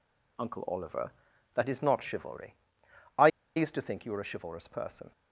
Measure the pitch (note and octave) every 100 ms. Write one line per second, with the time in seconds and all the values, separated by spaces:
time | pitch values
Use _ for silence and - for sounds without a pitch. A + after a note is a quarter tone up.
0 | _ _ _ - A#2 - - F#2 E2 -
1 | - - _ _ _ - A#2+ C3 D3 B2
2 | - G2+ - - - _ _ _ _ -
3 | - - D3+ - _ E3 D#3 - - G2
4 | A#2 G2+ G2+ A2 E2+ E2 - - - -
5 | - _ _